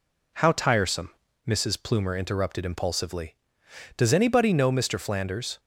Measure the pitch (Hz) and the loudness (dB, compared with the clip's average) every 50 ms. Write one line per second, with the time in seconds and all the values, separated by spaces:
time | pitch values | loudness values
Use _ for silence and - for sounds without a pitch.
0 | _ _ _ _ _ _ _ - - 165 160 - - 139 120 107 95 - - - | _ _ _ _ _ _ _ 2 2 2 2 4 2 2 4 4 2 0 -2 -6
1 | 87 - _ _ _ _ _ _ _ 117 110 - - 110 98 - _ - 123 107 | -6 -12 _ _ _ _ _ _ _ -2 -2 0 0 -4 -4 -6 _ -2 0 0
2 | 98 92 92 92 95 - 104 98 98 90 - - 90 90 87 - - 90 82 - | 0 -2 -4 -4 -4 -4 -2 -2 -2 -2 -4 -6 -6 -6 -4 -2 -4 -2 -2 -4
3 | 92 85 - 87 82 80 _ _ _ _ _ _ _ _ - - - - - - | -6 -6 -8 -8 -8 -10 _ _ _ _ _ _ _ _ -20 -20 -20 -18 0 0
4 | 123 110 131 180 233 247 247 247 226 220 180 143 131 131 127 131 - - - 98 | 2 4 4 4 4 4 4 4 4 4 4 4 4 2 2 0 0 -2 -4 -6
5 | - - 104 95 95 95 92 110 127 - - _ _ | -4 -4 -4 -4 -2 -4 -6 -6 -6 -10 -10 _ _